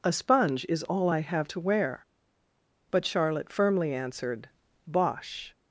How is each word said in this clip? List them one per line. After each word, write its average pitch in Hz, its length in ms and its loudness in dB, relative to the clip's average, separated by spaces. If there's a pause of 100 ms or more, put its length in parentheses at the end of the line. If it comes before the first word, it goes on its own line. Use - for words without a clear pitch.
"A 180 80 2
sponge 165 560 2
is 160 140 0
all 180 300 0
I 160 100 2
have 156 300 -2
to - 120 -8
wear!" 180 460 0 (840)
But 180 120 2
Charlotte 156 480 0
firmly 185 440 2
answered 127 520 -4 (380)
"Bosh!" - 720 -2 (160)